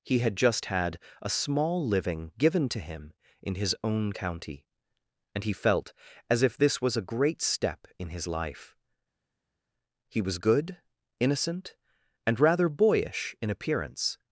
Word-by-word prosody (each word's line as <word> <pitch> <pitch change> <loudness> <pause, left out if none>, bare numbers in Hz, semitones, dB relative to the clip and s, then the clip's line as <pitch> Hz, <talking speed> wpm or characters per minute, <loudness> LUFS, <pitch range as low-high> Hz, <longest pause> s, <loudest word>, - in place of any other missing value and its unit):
He 125 -2 +2
had 115 -4 0
just 115 +3 +3
had 90 -3 -1 0.2
a - - -5
small 155 +4 +1
living 90 -7 -1
given 155 - +3
to - - -3
him 80 -1 -12 0.3
in 95 - -5
his 100 -1 +1
own 110 -2 -1
county, 85 -7 -7 0.7
and 105 - -3
he 105 -2 -1
felt - - +1 0.4
as 120 +2 +3
if 125 -4 +3
this 140 -7 +4
was 125 -2 +1
a - - +1
great 135 - 0
step - - 0
in 90 -2 -8
his 85 +1 -6
life. 80 -3 -6 1.3
He 110 - -1
was 95 -2 -2
good, 140 - +2 0.4
innocent, 155 +8 0 0.5
and 115 +1 +2
rather 170 +4 +6
boyish 220 - +2
in - - -3
appearance. - - -2
110 Hz, 150 wpm, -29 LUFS, 90-145 Hz, 1.3 s, rather